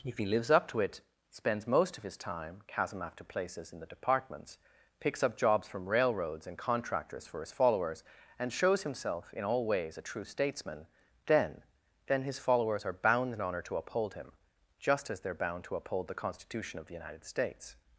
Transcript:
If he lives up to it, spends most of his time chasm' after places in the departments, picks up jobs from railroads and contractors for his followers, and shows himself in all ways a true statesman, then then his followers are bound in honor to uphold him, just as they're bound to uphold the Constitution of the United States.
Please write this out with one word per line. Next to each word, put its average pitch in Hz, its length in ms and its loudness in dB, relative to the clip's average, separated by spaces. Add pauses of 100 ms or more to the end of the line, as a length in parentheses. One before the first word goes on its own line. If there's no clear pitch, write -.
If 123 140 -6
he 110 80 0
lives 113 240 2
up 156 200 8
to 117 100 0
it, 95 220 0 (280)
spends 107 380 -2
most 165 300 4
of 113 60 -12
his 95 120 -8
time 85 520 -8
chasm' 98 340 -2
after 95 200 -10
places 87 520 -6
in 85 60 -12
the 80 60 -10
departments, - 720 -4 (400)
picks - 240 -2
up 123 140 2
jobs 107 320 4
from 95 220 -8
railroads 98 580 2
and 87 80 -8
contractors 113 720 -2
for 78 160 -8
his - 100 -10
followers, 95 500 2 (360)
and 123 120 -2
shows 190 340 2
himself 104 500 -4
in 104 100 -4
all 117 220 0
ways 90 320 0
a - 40 -10
true - 220 -8
statesman, 90 640 -4 (400)
then 120 360 4 (460)
then 135 160 2
his 135 160 -4
followers 110 460 2
are 92 80 -2
bound 120 400 4
in 107 60 -6
honor 90 220 -2
to - 140 -4
uphold 104 400 -2
him, 76 160 -12 (480)
just 139 320 2
as 95 80 -4
they're 92 140 -4
bound 87 300 -2
to 98 120 -4
uphold 90 320 -2
the 95 60 -8
Constitution - 680 -6
of 78 80 -12
the 85 60 -12
United 80 300 -12
States. - 520 -4 (220)